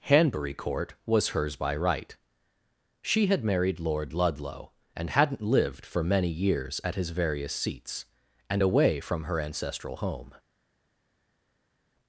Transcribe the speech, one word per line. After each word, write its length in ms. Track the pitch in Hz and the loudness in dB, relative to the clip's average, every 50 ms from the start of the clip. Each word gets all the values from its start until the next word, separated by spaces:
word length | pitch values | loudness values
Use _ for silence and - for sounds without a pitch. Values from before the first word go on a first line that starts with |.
Hanbury 520 | - - 139 151 170 143 90 76 71 71 69 | 4 6 6 6 6 4 2 -2 -4 -4 -6
Court 420 | - - - 69 71 87 - - _ _ | -6 -4 -4 -2 -2 -4 -6 -8 _ _
was 240 | 110 110 110 - - | 2 2 2 2 2
hers 260 | - 85 76 76 71 | 0 0 0 0 -2
by 200 | - 69 71 73 | -2 -2 -2 0
right. 400 | 76 85 90 80 - - - - _ _ _ _ _ _ _ _ _ _ _ _ _ _ _ _ _ | 2 2 2 0 0 -4 -12 -20 _ _ _ _ _ _ _ _ _ _ _ _ _ _ _ _ _
She 260 | - - - 214 220 | -6 -2 2 2 4
had 160 | 180 196 156 110 | 4 2 2 2
married 360 | 107 98 90 90 95 90 85 | 2 2 4 2 2 0 0
Lord 340 | 82 82 78 76 76 67 73 | -2 -2 0 0 -2 -4 0
Ludlow, 580 | 90 87 85 76 71 69 71 - - - - _ _ _ _ _ | 2 2 2 2 0 -8 -8 -8 -10 -14 -16 _ _ _ _ _
and 140 | - 87 80 | -6 -6 0
hadn't 320 | - 135 151 143 139 - | 4 4 4 4 0 -4
lived 440 | 107 104 123 123 78 69 69 - - | 0 2 4 4 4 2 -2 -8 -18
for 180 | - - 90 80 | -4 -2 0 2
many 240 | 87 98 98 90 | 2 2 2 2
years 540 | 87 80 82 95 98 85 69 65 65 - - - | 0 0 0 2 2 2 2 -2 -6 -8 -6 -6
at 120 | 87 - | -4 -2
his 160 | 92 90 82 | -2 -4 -2
various 420 | 82 90 85 78 76 73 71 71 - | -2 -2 0 0 0 -2 -4 -6 -6
seats, 520 | - - 110 73 60 _ - - - - _ _ _ _ _ _ _ _ _ | -4 -4 -4 -6 -6 _ -12 -12 -12 -12 _ _ _ _ _ _ _ _ _
and 140 | - 101 | 0 2
away 380 | 95 95 95 135 156 110 80 71 | 2 4 4 4 4 4 2 -2
from 240 | - - 90 80 78 | -4 -4 -4 -4 -2
her 160 | 82 87 80 | -4 -4 -2
ancestral 580 | 76 76 76 - - 71 - - - 67 65 | -4 -4 -6 -6 -6 -6 -6 -8 -8 -10 -6
home. 360 | - - 95 80 64 - - - - _ _ _ _ _ _ _ _ _ _ _ _ _ _ _ _ _ _ _ _ _ _ _ _ _ _ _ _ _ _ _ _ _ | -4 -4 -4 -4 -6 -10 -14 -20 -20 _ _ _ _ _ _ _ _ _ _ _ _ _ _ _ _ _ _ _ _ _ _ _ _ _ _ _ _ _ _ _ _ _